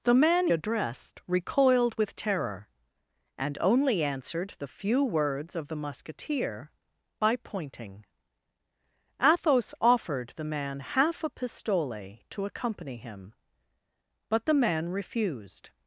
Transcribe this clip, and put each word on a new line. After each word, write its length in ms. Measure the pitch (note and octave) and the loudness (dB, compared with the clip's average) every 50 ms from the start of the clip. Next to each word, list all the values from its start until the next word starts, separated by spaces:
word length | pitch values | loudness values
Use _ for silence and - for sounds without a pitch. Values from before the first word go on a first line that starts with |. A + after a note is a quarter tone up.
| _ | _
The 120 | B3 A#3+ | 6 6
man 320 | B3+ D4 D#4+ E4+ F4+ F4+ E4+ | 6 6 6 4 4 4 2
addressed 720 | E3+ D#3+ - G#3 A3+ A3 D#3 A#2 B2 - - - - - _ | 2 0 0 -2 -2 -2 -2 -2 -4 -8 -14 -16 -18 -18 _
recoiled 680 | - F3 F3+ - - - - C#4 B3+ B3+ B3 A#3+ A#3+ - | 0 0 0 0 0 2 4 6 6 6 6 4 2 2
with 180 | - G#3+ - - | 0 -2 -2 -2
terror, 540 | - - G#3+ G3+ F3 C3+ A2 G2+ F#2 G#2 _ _ _ _ _ _ _ _ _ _ _ _ _ _ | -6 -2 -2 0 0 0 -2 -4 -6 -12 _ _ _ _ _ _ _ _ _ _ _ _ _ _
and 220 | - - D3 C#3+ - | -4 -4 -4 -2 2
only 420 | - F#3 A#3 C4 C#4+ C#4+ A3 F3 | 2 4 4 4 4 2 2 2
answered 540 | D3+ C#3+ C#3 C3+ - - - E3 F#3 F#3+ - _ | 0 0 -2 -4 -6 -6 -6 -6 -6 -6 -8 _
the 100 | C#3 C3+ | -10 -10
few 340 | - - - G3 A#3 C4+ | -8 -6 -2 0 2 2
words 540 | C#4+ A#3+ F3+ D#3 D3+ C#3+ C#3 C3+ D#3 E3+ - | 2 2 2 2 2 2 0 -4 -6 -6 -6
of 100 | F3 D3 | -8 -6
the 80 | - D#3+ | -4 -6
Musketeer 960 | D3+ D3 D3 C3+ - - - D3 - - - D4+ C#4 F#3+ B2 G#2+ G#2+ C#3 - _ _ _ _ _ _ _ _ _ _ | -6 -4 -6 -8 -8 -10 -10 -10 -8 -6 -4 -2 -2 -2 -4 -4 -8 -12 -14 _ _ _ _ _ _ _ _ _ _
by 160 | G#3+ G#3+ A#3+ | 0 0 0
pointing. 720 | B3 _ - - F#3+ D#3 C3+ - - A#2 G2+ F#2+ G2 G#2+ _ _ _ _ _ _ _ _ _ _ _ _ _ _ _ _ _ _ _ _ _ _ - | -2 _ -8 -6 -6 -6 -6 -8 -10 -12 -12 -12 -16 -18 _ _ _ _ _ _ _ _ _ _ _ _ _ _ _ _ _ _ _ _ _ _ 4
Athos 540 | - C#4 E4+ - - E4 C4+ B3 - - - _ | 4 4 4 4 4 4 4 4 2 -2 -4 _
offered 540 | - A#3+ B3 A#3 - - D3 B2+ B2 - - | 4 4 4 4 2 -4 -4 -4 -4 -6 -6
the 100 | - D#3 | -6 -4
man 320 | D3+ D#3 D3 C#3 C#3 C#3 C#3 | -4 -2 -4 -4 -4 -6 -8
half 460 | C3 - - B3+ C#4+ E4 E4 - - | -8 -2 2 2 2 2 2 -2 -6
a 40 | D4 | -6
pistole 880 | _ - B3+ A#3+ - - - - G3+ F3 D3+ C3 A2+ G#2+ G2 F#2+ G2 - _ _ | _ -4 -6 -6 -6 -6 -2 0 0 0 0 -2 -4 -6 -8 -10 -14 -18 _ _
to 160 | - - G3 | -6 -6 -6
accompany 500 | G3+ _ - - A#3 G#3+ - E3 C#3 B2 | -6 _ -4 -4 -4 -4 -4 -8 -10 -8
him, 400 | A#2 A2 A#2+ G#2 G2 F#2 G#2 _ _ _ _ _ _ _ _ _ _ _ _ _ _ _ _ _ _ _ _ | -8 -10 -10 -10 -10 -14 -16 _ _ _ _ _ _ _ _ _ _ _ _ _ _ _ _ _ _ _ _
but 160 | A3 A3+ _ | -2 0 _
the 100 | - D4+ | 2 2
man 320 | C#4+ B3+ G3+ E3 D#3+ E3 | 4 4 2 2 0 -2
refused. 840 | E3+ F3+ G3 G3 - - A#3 A3 F#3 C#3+ A2+ G2+ F#2+ - - - - _ _ _ | -2 -4 -4 -6 -4 -2 -2 0 0 -2 -6 -10 -12 -14 -14 -16 -18 _ _ _